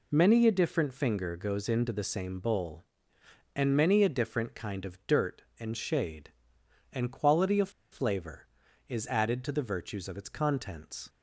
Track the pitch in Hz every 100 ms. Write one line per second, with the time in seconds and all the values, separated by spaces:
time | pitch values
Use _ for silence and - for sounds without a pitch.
0 | _ 147 185 233 233 185 175 - 147 -
1 | 131 104 90 85 101 101 98 117 117 101
2 | 98 98 92 92 113 104 85 78 _ _
3 | _ _ - - _ - 139 139 165 208
4 | 202 127 113 120 113 - 104 98 92 87
5 | - 143 92 - _ _ 113 113 - 151
6 | 87 78 73 _ _ _ _ _ _ 131
7 | 123 - 147 160 185 202 190 _ _ -
8 | 120 98 80 76 _ _ _ _ _ 120
9 | 113 120 107 123 127 143 120 92 - 104
10 | 90 90 - - 151 139 - 80 - -
11 | - _